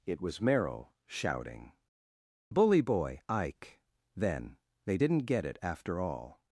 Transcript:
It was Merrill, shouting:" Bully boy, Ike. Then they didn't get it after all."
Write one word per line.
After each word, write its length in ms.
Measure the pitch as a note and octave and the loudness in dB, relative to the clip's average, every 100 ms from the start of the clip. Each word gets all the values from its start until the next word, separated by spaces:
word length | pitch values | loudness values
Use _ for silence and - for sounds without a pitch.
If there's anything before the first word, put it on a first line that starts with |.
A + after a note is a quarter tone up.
It 160 | - E2+ | -4 -2
was 200 | F2+ D#2 | -4 0
Merrill, 520 | A#2 C3+ D#2+ A1+ - _ | 2 2 0 -4 -12 _
shouting:" 680 | _ - F2 C2 A#1 A1+ A#1 _ _ _ _ _ _ _ _ | _ -4 -2 -2 -6 -12 -16 _ _ _ _ _ _ _ _
Bully 300 | C#3+ A3 F#3 | 2 6 6
boy, 400 | B2+ G2+ C#2+ C2 - | 4 2 0 -6 -4
Ike. 500 | A2 D#2+ - - - _ _ _ | -2 -2 -6 -20 -20 _ _ _
Then 420 | - G2 C#2+ A1+ - _ _ | -2 -2 0 -6 -16 _ _
they 120 | - | -2
didn't 320 | F#2+ D3+ E3 A#2+ | 2 4 2 2
get 180 | A#2+ | 0
it 140 | C#2+ - | -2 -4
after 400 | F2 E2 - F2 | -6 -4 -4 -2
all." 400 | F#2 C2 A#1+ - _ | -2 -4 -10 -20 _